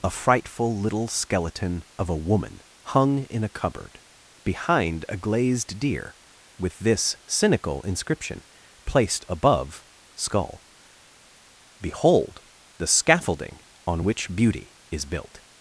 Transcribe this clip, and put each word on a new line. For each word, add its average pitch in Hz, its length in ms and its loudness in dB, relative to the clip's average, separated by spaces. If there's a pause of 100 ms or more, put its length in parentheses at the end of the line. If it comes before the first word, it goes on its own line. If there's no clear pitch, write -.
A 95 60 2
frightful 120 640 2
little 107 320 -2
skeleton 87 760 -2 (140)
of 87 100 -2
a 82 80 0
woman 82 460 0 (220)
hung 139 400 2
in 110 180 -2
a 110 60 -2
cupboard, - 500 -6 (440)
behind 87 640 0
a - 80 -6
glazed 113 600 -2
deer, 107 380 -4 (420)
with 90 220 -4
this 107 480 2
cynical 85 540 2
inscription - 640 -6 (400)
placed - 420 2
above 78 580 0 (300)
skull: - 480 -4 (1160)
"Behold - 600 2 (360)
the 85 100 -4
scaffolding - 760 0 (240)
on 85 200 0
which 95 320 -2
beauty 110 420 2 (140)
is 76 140 -4
built!" - 360 -8 (200)